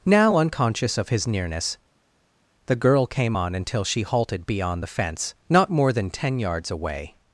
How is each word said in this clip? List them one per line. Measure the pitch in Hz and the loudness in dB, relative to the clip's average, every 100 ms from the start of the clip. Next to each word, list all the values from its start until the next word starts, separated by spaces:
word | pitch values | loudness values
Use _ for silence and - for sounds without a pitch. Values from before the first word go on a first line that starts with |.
Now, | - 208 214 175 | 6 6 6 4
unconscious | 160 - 120 110 123 - | 2 2 0 2 -2 -2
of | 101 | 0
his | 117 120 | 0 0
nearness, | 101 87 82 - - _ _ _ _ _ _ _ _ - | -2 -2 -4 -6 -8 _ _ _ _ _ _ _ _ -4
the | |
girl | 123 127 139 127 | 2 4 4 2
came | - 117 | 0 0
on | 104 87 | 0 -2
until | 92 92 113 | -4 -4 -4
she | 95 120 | -2 -4
halted | 101 123 117 95 | 0 0 0 -4
beyond | 85 101 90 87 | -4 -2 -2 -4
the | 92 | -6
fence, | - 87 82 - - _ | -4 -4 -4 -10 -12 _
not | 175 190 | 2 4
more | 160 135 | 2 2
than | 113 95 | 2 -4
ten | - 139 131 | -4 -4 -2
yards | 98 85 - | -2 -4 -6
away. | 82 80 71 78 _ _ | -6 -6 -6 -10 _ _